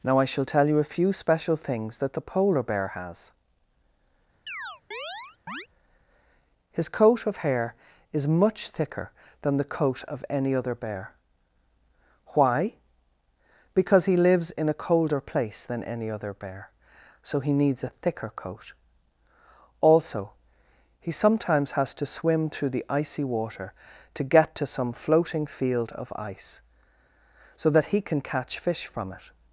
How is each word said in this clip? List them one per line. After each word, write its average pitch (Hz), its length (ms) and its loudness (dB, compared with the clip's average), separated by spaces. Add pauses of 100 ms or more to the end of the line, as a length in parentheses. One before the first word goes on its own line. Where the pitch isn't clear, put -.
Now 131 140 4
I 135 80 4
shall 135 200 -2
tell 147 220 4
you 151 120 4
a 147 140 -2
few 190 200 2
special 160 420 0
things 113 440 -6
that 139 140 -2
the 147 80 -4
polar 185 420 0
bear 101 260 -2
has. 90 420 -12 (3500)
His 165 160 -2
coat 220 380 4
of - 120 -4
hair 123 360 -2 (380)
is 143 160 0
much 180 420 2
thicker - 420 -6 (300)
than 139 160 2
the 139 60 0
coat 135 440 -2
of 135 220 -10
any 135 240 0
other 123 220 -2
bear. 104 380 -8 (1200)
Why? 139 420 2 (1000)
Because 185 320 4
he 190 100 4
lives 175 360 4
in 151 180 -2
a 151 100 -4
colder 160 400 2
place 120 460 -4
than 120 200 -6
any 113 280 -6
other 104 220 -6
bear; 95 380 -14 (520)
so - 160 -2
he 139 140 0
needs 139 320 2
a 123 80 -10
thicker - 380 -6
coat. - 420 -12 (1080)
Also, 156 520 4 (680)
he 165 140 -4
sometimes 175 600 2
has 139 220 0
to 147 100 -4
swim 160 440 0
through 143 220 -2
the 127 180 -4
icy 147 340 -2
water 110 500 -4 (420)
to 139 100 -4
get 156 320 6
to 143 100 -2
some 123 240 0
floating 151 560 0
field 123 460 -2
of - 240 -12
ice, - 440 -8 (960)
so - 160 0
that 151 160 4
he 202 140 0
can 151 200 -2
catch - 380 -6
fish - 280 -4
from 95 260 -8
it. - 180 -18 (220)